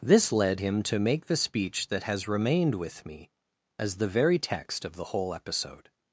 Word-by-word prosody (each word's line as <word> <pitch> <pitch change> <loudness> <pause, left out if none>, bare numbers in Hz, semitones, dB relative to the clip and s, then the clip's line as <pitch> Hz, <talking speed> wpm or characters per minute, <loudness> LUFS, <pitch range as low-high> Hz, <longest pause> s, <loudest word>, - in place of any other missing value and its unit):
This 215 +3 +7
led 95 -4 +2
him 100 +2 0
to 110 +1 0
make 120 +10 +1
the 170 - +1
speech 105 - 0
that - - -3
has 100 0 -3
remained 140 +10 +2
with 85 -4 -8
me 75 -1 -15 0.5
as 100 -4 -3
the 110 0 0
very 155 - +4
text - - -4
of - - -8
the - - -8
whole 95 -2 -3
episode. 80 - -5
105 Hz, 195 wpm, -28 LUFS, 95-140 Hz, 0.5 s, This